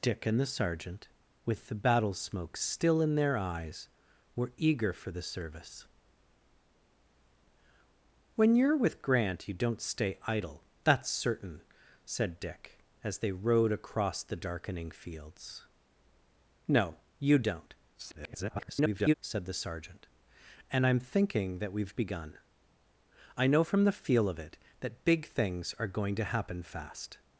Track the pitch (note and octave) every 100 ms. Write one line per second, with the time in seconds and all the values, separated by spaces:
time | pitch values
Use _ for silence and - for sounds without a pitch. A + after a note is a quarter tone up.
0 | B2 G#2 A2+ A2+ C#3 - F#2+ E2+ F2+ F#2
1 | - _ _ _ - A2 - G#2+ B2 A#2+
2 | G#2+ F#2+ - G2 E2+ - - - E3 D#3+
3 | D#3 D3 C#3+ B2 F#2 E2+ D#2+ - - _
4 | _ _ _ - B2 - D#3 C3+ G#2 F2
5 | - F2 - - E2 D#2+ - - - _
6 | _ _ _ _ _ _ _ _ _ _
7 | _ _ _ _ _ _ _ _ _ _
8 | _ _ _ - A3 A#3 C4+ D4+ A3 -
9 | - B2+ G2+ F2+ - F2+ A#2+ A2 - -
10 | G2+ F#2+ - A2 E2+ - _ _ - C3+
11 | - - B2+ A2 F#2+ D#2+ _ _ - _
12 | - - G2+ E2 F2 - - - _ _
13 | G#2+ F#2+ G#2+ F#2 G#2+ A#2 A2+ G#2 - A2+
14 | G2 - - F2+ F2+ E2+ - F2+ E2 -
15 | - D#2+ D2+ - - - - _ _ _
16 | _ _ _ _ _ _ - C3 F2+ D#2
17 | _ _ C#3 C#3+ A2 E2 - - _ _
18 | - - D2+ - G2 - - - D3 F#2+
19 | G2+ D3+ - G#2+ F2+ F#2 F#2+ E2 D#2 F2
20 | - _ _ _ - - _ C3 C3 B2+
21 | B2+ G3 G3 A2 F#2+ F2+ G2+ G#2 G2 -
22 | G2 F2+ D#2 - _ _ _ _ _ _
23 | _ _ - - C3 D3 D#3+ G3+ G3+ -
24 | - A#2+ G2+ E2 D#2 - _ _ B2 A#2
25 | - E3 - - G2+ F2+ F2 - A2 G#2+
26 | G2+ G2+ G#2 A2+ - F2+ E2+ E2 D2 -
27 | - - _